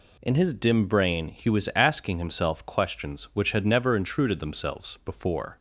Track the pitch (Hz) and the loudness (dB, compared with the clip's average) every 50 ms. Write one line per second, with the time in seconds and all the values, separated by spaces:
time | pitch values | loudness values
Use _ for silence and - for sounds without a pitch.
0 | _ - - _ - 120 127 151 185 180 131 98 - 117 117 113 104 92 107 104 | _ -20 -20 _ -2 0 2 2 2 2 0 0 2 4 4 4 2 4 4 4
1 | 95 90 85 82 80 - - - - 120 107 104 - - - - 123 151 151 - | 4 4 2 0 -4 -6 -10 -2 0 2 2 2 0 0 2 4 4 4 2 0
2 | - - 92 85 85 85 - - 92 80 80 - - - - - 98 90 - - | -4 -4 -4 -2 -2 -4 -2 0 0 0 0 -2 -10 -4 -2 -2 0 0 -4 -8
3 | - 73 71 - - - _ 104 98 - - 107 98 107 113 127 123 131 120 101 | -8 -10 -8 -10 -14 -6 _ -2 -2 0 0 0 2 2 2 2 2 2 0 0
4 | 92 - - - 143 120 98 78 78 76 78 - - 71 - - - - - - | 0 -2 0 0 0 0 0 -2 -4 -6 -6 -4 -4 -4 -6 -6 -10 -12 -12 -10
5 | _ - 82 - - 92 82 76 - - - _ | _ -12 -12 -4 -4 -2 -2 -2 -4 -8 -12 _